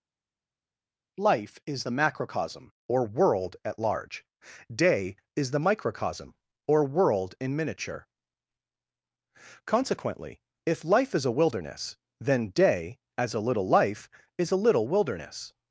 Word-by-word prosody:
Life 195 - +1
is 140 -5 -5
the 125 - -6
macrocosm, 150 +4 -2 0.2
or 125 +1 +2
world 105 - +1
at - - -5
large; - - -3 0.5
day 100 - +2 0.2
is 140 -4 -1
the 150 - 0
microcosm, 195 +7 -2 0.3
or 150 0 +5
world 135 - +2
in 130 +1 -4
miniature. 155 0 -5 1.6
Consequently, - - -2 0.2
if 165 0 -1
life 215 +7 +4
is 150 -6 +1
a 125 +2 0
wilderness, 125 - -1 0.2
then 125 -6 +1
day, 90 +4 +2 0.2
as 125 -2 -1
a - - -1
little 110 -4 -1
life, 105 +2 +3 0.3
is 175 -1 -1
a 190 +1 +2
little 230 0 +4
wilderness. 205 +3 -2
140 Hz, 120 wpm, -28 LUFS, 110-170 Hz, 1.6 s, or